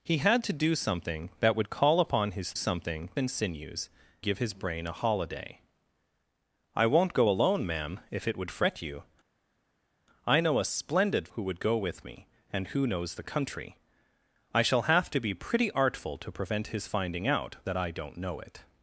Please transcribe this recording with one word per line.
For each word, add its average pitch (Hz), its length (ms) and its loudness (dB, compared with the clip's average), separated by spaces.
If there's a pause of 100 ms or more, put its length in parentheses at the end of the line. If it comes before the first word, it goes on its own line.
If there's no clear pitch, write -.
He 165 140 2
had 208 280 4
to 202 80 0
do 156 220 2
something 85 540 -2 (120)
that 113 140 6
would 104 140 0
call 156 300 6
upon 107 320 2
his 90 240 -6
something 85 600 -2
and 131 140 0
sinews, 78 600 -6 (320)
give 101 160 0
his 110 160 -2
brain 85 320 -4
a 82 60 -4
holiday. 87 680 -2 (1120)
"I 107 100 4
won't 165 280 2
go 117 160 4
alone, 123 380 2
ma'am, 80 360 -4 (100)
if 101 160 -4
it 113 100 -2
would 92 140 -6
fret - 300 -2
you. 71 240 -10 (1200)
I 139 160 4
know 156 180 2
a 98 60 0
splendid 160 680 0
who 113 100 -4
would 92 160 -4
go 113 180 2
with 92 260 -4
me, 62 240 -14 (240)
and 95 160 -2
who 139 180 0
knows 90 300 -2
the - 80 -10
country. - 540 -6 (760)
I 113 80 6
shall 120 220 2
have 170 280 4
to 135 80 0
be 107 140 -2
pretty 226 380 0
artful 123 460 0
to - 140 -10
prevent 107 360 -2
his - 200 -4
finding 92 380 -2
out 117 380 -2
that 92 140 -2
I 87 140 -2
don't 78 260 -8
know 87 220 -4
it." - 240 -16 (200)